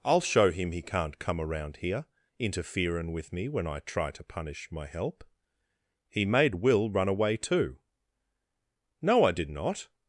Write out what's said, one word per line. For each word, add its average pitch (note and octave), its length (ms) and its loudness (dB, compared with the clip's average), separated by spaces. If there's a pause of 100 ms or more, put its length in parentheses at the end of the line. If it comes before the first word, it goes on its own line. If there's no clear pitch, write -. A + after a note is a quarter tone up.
I'll E3+ 180 4
show G#2 300 6
him F2 200 -4
he E2+ 100 -4
can't D#2+ 380 -4
come E2+ 200 -4
around D#2 380 -6
here, G2+ 280 -4 (340)
interferin' F2 720 -2
with E2 200 -8
me F#2 160 -4
when A#2+ 200 -4
I D2 120 -6
try D2+ 320 -4
to - 120 -16
punish - 480 -10
my D#2 160 -8
help. F#2+ 360 -6 (840)
He G#2 160 0
made A#2+ 300 4
Will G#2+ 340 4
run G2 180 2
away G#2+ 300 2
too." A2 420 0 (1200)
"No, G#3+ 240 4
I G#2 80 6
did E2 200 -4
not. F2 400 -6 (180)